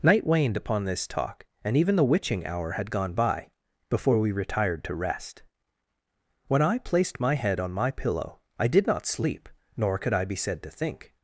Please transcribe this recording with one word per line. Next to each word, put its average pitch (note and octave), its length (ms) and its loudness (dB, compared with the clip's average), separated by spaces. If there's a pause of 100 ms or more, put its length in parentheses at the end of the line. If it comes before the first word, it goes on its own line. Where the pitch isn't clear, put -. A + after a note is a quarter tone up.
Night F#3+ 220 4
waned D3 320 2
upon G2+ 280 -2
this F#2+ 200 -2
talk, - 400 -6 (180)
and A2+ 120 0
even F3 200 4
the E3+ 80 4
witching A#2 420 0
hour E2+ 260 -4
had G#2 180 -4
gone F#2+ 240 -2
by, F#2+ 340 0 (420)
before A#2 280 4
we G#2+ 140 2
retired F#2+ 520 -2
to E2+ 100 -6
rest. - 480 -6 (1040)
When C#3 140 4
I F#3+ 160 2
placed - 420 0
my B2+ 160 2
head G#2 240 0
on F#2 120 -4
my A2+ 200 0
pillow, - 480 -4 (180)
I A#2+ 100 0
did F3+ 200 4
not - 180 -2
sleep, - 440 -4 (260)
nor G2 220 0
could A2 160 -2
I F#2+ 100 0
be F#2+ 120 -4
said F#2 260 -4
to F2 80 -12
think. - 420 -8 (120)